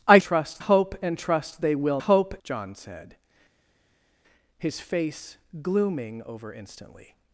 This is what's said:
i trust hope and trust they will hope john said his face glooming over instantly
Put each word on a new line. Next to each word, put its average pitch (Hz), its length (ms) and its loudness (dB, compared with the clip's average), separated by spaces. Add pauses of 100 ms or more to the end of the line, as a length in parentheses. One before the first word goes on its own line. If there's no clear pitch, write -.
i 202 120 12
trust - 440 -2
hope 196 440 2
and 170 160 -2
trust - 440 -4
they 156 140 2
will 143 260 0
hope 190 480 2
john 101 300 -8
said - 420 -18 (1400)
his - 240 -6
face - 560 -6 (240)
glooming 151 640 -2
over 110 300 -12
instantly 98 640 -20 (180)